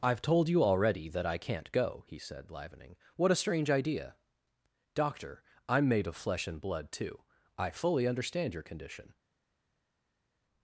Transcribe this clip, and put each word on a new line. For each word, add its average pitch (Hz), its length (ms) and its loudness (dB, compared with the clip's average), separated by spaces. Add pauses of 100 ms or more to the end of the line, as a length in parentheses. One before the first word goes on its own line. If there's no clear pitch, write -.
I've 123 180 2
told 165 280 4
you 175 140 6
already 95 460 4
that 85 180 -2
I 85 100 0
can't - 340 -6
go," - 340 -2
he 76 140 -14
said, 69 340 -14
livening. 71 420 -14 (220)
"What 180 160 4
a 170 80 2
strange 156 280 0
idea!" 135 460 0 (800)
"Doctor, 143 480 -4 (240)
I'm 135 220 4
made 107 180 4
of 90 80 -4
flesh - 320 -2
and 80 140 -6
blood, 80 320 -4
too. - 300 -8 (360)
I 90 120 -2
fully 156 360 0
understand 127 480 -2
your 80 80 -8
condition. - 500 -14 (1500)